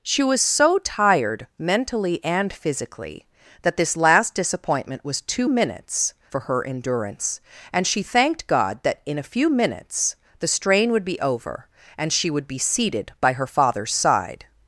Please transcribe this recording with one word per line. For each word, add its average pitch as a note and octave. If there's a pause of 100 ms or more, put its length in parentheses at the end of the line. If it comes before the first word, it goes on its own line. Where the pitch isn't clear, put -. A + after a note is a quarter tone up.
She -
was C4
so E4+
tired D3 (100)
mentally F#3+
and F#3
physically - (340)
that -
this E3+
last E3
disappointment D3+
was C#3
too -
minutes - (120)
for C3+
her B2+
endurance, B2 (320)
and F#3
she G3+
thanked C#4
God G#2+
that -
in D3
a C#3
few C4+
minutes G#3+ (220)
the E3+
strain G3+
would G#3+
be F3+
over, - (280)
and D#3
she -
would C#3+
be C3
seated -
by C3
her B2+
father's A#2+
side. G2 (220)